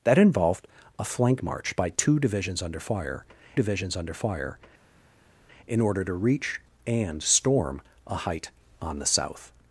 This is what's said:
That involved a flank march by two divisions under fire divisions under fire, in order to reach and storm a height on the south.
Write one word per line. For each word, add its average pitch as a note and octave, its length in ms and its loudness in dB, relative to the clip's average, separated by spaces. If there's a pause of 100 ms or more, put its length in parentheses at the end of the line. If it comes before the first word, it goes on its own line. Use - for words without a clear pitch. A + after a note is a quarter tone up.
That B2+ 140 6
involved G#2 500 6 (300)
a G#2 60 -6
flank B2+ 400 2
march - 320 -6
by F2+ 140 0
two D3 300 2
divisions G2 440 -2
under E2 160 -8
fire D#2 460 -6 (280)
divisions G2+ 440 0
under E2 160 -8
fire, F2 460 -4 (1080)
in A#2 140 0
order G2 240 2
to F#2+ 80 -4
reach A2+ 480 0 (260)
and G2 360 -2
storm E2+ 580 0 (260)
a - 80 -6
height E2 360 -6 (300)
on D#2 180 -6
the C#2+ 80 -6
south. - 440 -2 (200)